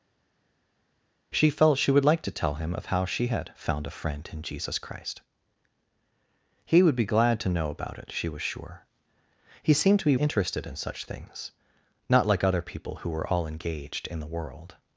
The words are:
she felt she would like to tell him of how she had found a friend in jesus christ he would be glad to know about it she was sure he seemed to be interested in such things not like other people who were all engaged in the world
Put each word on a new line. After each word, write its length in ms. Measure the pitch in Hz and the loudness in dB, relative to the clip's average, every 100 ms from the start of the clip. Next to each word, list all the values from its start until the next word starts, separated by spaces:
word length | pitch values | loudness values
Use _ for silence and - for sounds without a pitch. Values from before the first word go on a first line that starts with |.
| _ _ _ _ _ _ _ _ _ _ _ _ _ | _ _ _ _ _ _ _ _ _ _ _ _ _
she 160 | - 156 | 2 2
felt 300 | - 156 135 | 4 4 4
she 120 | - | 4
would 140 | 139 | 6
like 160 | 139 165 | 4 2
to 100 | - | -2
tell 240 | - 76 | -2 -2
him 200 | 73 80 | 0 -2
of 100 | 87 | -2
how 220 | - 92 92 | 0 0 0
she 200 | - 120 | -2 0
had 260 | 104 78 | -2 -4
found 320 | - - 76 71 | -6 -4 -2 -4
a 100 | - | -4
friend 320 | 80 73 - | -4 -4 -8
in 80 | 80 | -10
jesus 360 | - 73 - - | -8 -8 -6 -6
christ 440 | - - - - _ _ _ _ _ _ _ _ _ _ _ _ _ _ | -8 -10 -10 -12 _ _ _ _ _ _ _ _ _ _ _ _ _ _
he 180 | _ 165 | _ 6
would 120 | 185 | 6
be 180 | 123 101 | 4 2
glad 260 | 110 120 117 | 4 4 2
to 160 | 92 | 0
know 140 | 87 78 | 0 0
about 280 | 76 - - | -4 -8 -8
it 140 | - | -10
she 160 | - 82 | -6 -6
was 140 | 76 | -4
sure 400 | - - 71 85 _ _ _ _ _ _ _ - | -8 -8 -10 -14 _ _ _ _ _ _ _ -4
he 100 | - | 2
seemed 280 | 147 190 202 | 4 6 4
to 100 | 156 | 4
be 60 | |
interested 540 | 127 147 - 90 - 80 | 2 2 0 0 -4 -8
in 80 | 67 | -8
such 300 | - - - | -8 -8 -10
things 440 | - 82 - - _ _ _ _ _ - | -10 -12 -14 -16 _ _ _ _ _ 2
not 200 | 123 101 | 2 4
like 160 | 98 | 2
other 180 | 95 90 | 2 0
people 340 | - - - 80 | -4 -10 -8 -6
who 80 | 85 | -4
were 160 | 80 80 | -4 0
all 220 | 90 80 | 0 0
engaged 580 | 78 85 78 73 - - | -4 -4 -4 -6 -10 -6
in 140 | 80 | -8
the 140 | 76 | -6
world 420 | 82 76 78 82 - _ | -6 -6 -10 -16 -20 _